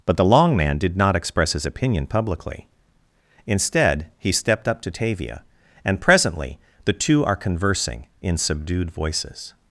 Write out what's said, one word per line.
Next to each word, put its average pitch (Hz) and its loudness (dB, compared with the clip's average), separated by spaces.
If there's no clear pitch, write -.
But 87 2
the 95 4
long 139 6
man 73 2
did 90 0
not 98 2
express 85 0
his 73 -6
opinion 85 -2
publicly. - -6
Instead, 95 0
he 98 -4
stepped - 0
up 117 -4
to 98 -8
Tavia, 87 -6
and 98 0
presently 80 2
the 101 2
two 147 2
are 101 0
conversing 90 -2
in 87 -2
subdued 82 -4
voices. - -8